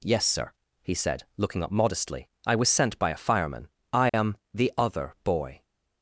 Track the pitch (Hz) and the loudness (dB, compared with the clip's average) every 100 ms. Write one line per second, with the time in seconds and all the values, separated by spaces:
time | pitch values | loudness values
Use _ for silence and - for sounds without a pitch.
0 | 95 110 - - 64 _ _ _ - 87 | 0 0 0 -2 -6 _ _ _ -6 -2
1 | - 65 - - 104 95 82 104 110 - | -2 -4 -8 -4 -2 -2 -2 2 2 0
2 | - 67 - _ - 113 120 - 131 - | -6 -8 -10 _ -2 2 4 4 0 0
3 | 87 76 - 110 78 62 71 _ _ 123 | -2 0 0 0 0 -6 -14 _ _ 2
4 | 127 110 107 101 _ 104 123 - 117 80 | 2 2 0 -2 _ 0 0 2 -2 -2
5 | 67 - - 85 67 65 _ _ _ _ | -8 -4 0 0 -2 -12 _ _ _ _